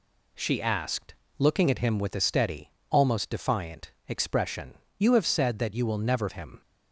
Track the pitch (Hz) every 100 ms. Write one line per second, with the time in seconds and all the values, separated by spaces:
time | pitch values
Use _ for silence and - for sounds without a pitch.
0 | _ _ _ - - 135 113 98 78 -
1 | - - _ - 143 - 170 127 120 107
2 | 101 101 - 139 107 76 - _ _ 135
3 | 139 113 - 110 - 110 85 82 - _
4 | - 117 - 123 92 - - - _ _
5 | 214 247 - - 127 110 113 104 120 107
6 | 113 123 101 - 76 67 _ _ _